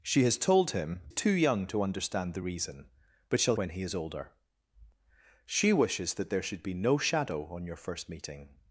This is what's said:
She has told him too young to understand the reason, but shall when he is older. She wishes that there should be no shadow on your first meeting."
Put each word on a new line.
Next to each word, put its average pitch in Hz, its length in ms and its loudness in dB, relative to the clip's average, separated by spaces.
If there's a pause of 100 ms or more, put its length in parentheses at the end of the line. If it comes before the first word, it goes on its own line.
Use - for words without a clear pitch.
She - 220 4
has 120 140 4
told 190 340 4
him 90 380 -2
too - 220 2
young 135 360 4
to 107 140 0
understand 92 520 -2
the 95 80 -4
reason, 87 500 -6 (400)
but 120 100 2
shall 120 160 2
when 92 140 -2
he 92 120 -6
is 92 120 -4
older. 78 380 -6 (1120)
She - 280 2
wishes 101 420 2
that 92 140 -4
there 92 140 0
should 90 180 -8
be 92 140 -6
no 117 220 2
shadow 131 480 -2
on 87 200 -8
your 82 120 -8
first - 320 -10
meeting." 71 480 -12 (140)